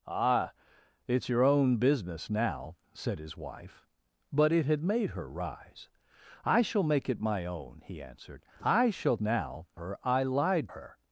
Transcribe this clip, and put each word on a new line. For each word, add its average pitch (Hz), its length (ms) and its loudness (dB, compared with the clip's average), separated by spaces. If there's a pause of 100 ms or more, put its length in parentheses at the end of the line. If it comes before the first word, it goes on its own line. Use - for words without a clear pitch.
"Ah, 110 460 0 (540)
it's 120 220 0
your 123 140 4
own 135 340 4
business 110 500 0
now!" 92 480 -2 (160)
said - 280 -4
his 80 180 -10
wife. - 480 -12 (480)
But 151 180 4
it 160 140 2
had 147 160 0
made 196 300 0
her 82 180 -6
rise. - 600 -8 (540)
"I 196 200 4
shall - 180 0
make 151 260 2
it 107 140 -2
my 104 240 0
own," 78 400 -8
he 82 160 -10
answered. 65 420 -14 (200)
"I 214 260 2
shall 139 280 0
now 104 560 -2
her 87 280 -8
I 131 200 2
lied 143 480 0
her." - 320 -14 (140)